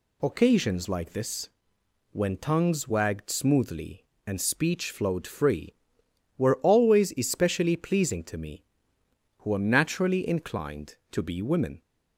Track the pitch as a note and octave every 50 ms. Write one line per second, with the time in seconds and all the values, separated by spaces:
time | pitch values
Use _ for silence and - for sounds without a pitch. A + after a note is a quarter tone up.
0 | _ _ _ _ - C#3 - - A#3 B3+ B3 G3 - A2 F#2 F2 F2 - F#2 F2+
1 | - - - G#2 A#2 - - - - - _ _ _ _ _ _ _ _ _ _
2 | _ _ _ G2+ G2+ G2 F#2+ - - D3+ D#3 D#3+ F3 F3 E3 C#3+ - - A2 G#2+
3 | G#2+ G#2 G2+ G#2 _ - - - - C3+ D3 C3+ A2+ - F2 D2+ D#2+ E2 - -
4 | _ _ _ _ _ G#2 G2 F#2 - - - _ D#3 E3+ F3 - - - - -
5 | G#2+ G2 F2+ F2+ - - - - D3 C#3+ G#2+ D#2 E2+ - _ _ _ _ _ _
6 | _ _ _ _ _ _ _ - C3 C3 C3+ - - E3+ G3+ A#3 A#3+ A3 G#3+ G#3
7 | G3+ F3+ - - A#2 - - - F3+ F3 - - F3 E3+ E3+ E3+ - - G3+ G3
8 | F#3 C#3 F#2+ E2+ E2 - - E2 D#2 D2+ D2 - _ _ _ _ _ _ _ _
9 | _ _ _ _ _ _ _ _ - G#2+ G#2 G2 G2+ G#2+ A#2 C3+ D#3+ - - -
10 | F#3 - F#2 F#3 - - E3+ D#3+ - - - G2 D#2 D2 D2 D2+ D2+ - - _
11 | _ _ - A2 E2+ E2 F2 F2+ G2+ B2+ E3+ F3 A#2 D2+ C#2+ - _ _ _ _
12 | _ _ _